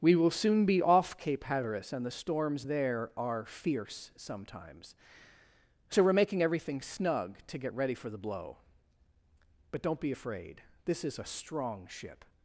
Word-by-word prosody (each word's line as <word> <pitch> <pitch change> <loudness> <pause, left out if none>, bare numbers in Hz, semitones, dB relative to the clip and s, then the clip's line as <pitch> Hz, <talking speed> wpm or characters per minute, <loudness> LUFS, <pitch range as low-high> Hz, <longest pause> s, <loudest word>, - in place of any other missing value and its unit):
"We 170 +2 +9
will 170 0 +6
soon 215 +5 +4
be 195 -2 +5
off 180 +1 +6
Cape 145 -5 -3
Hatteras, 130 -4 -3
and 130 -3 -4
the 120 - -4
storms 150 -1 -2
there 125 -6 -1
are 115 -3 -3
fierce - - -5
sometimes. 100 0 -13 1.0
So 200 - +7
we're 190 0 +6
making 200 -3 +4
everything 160 -4 0
snug 100 - -2
to 155 - -8
get 130 -3 -6
ready 130 -1 -1
for 115 -1 -9
the 110 - -9
blow. 100 -3 -8 1.1
But - - -5
don't 160 -2 -1
be 145 -3 -2
afraid. 130 - -8 0.2
This - - -2
is - - -4
a - - -9
strong 120 - -6
ship." - - -13
145 Hz, 165 wpm, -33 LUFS, 120-170 Hz, 1.1 s, We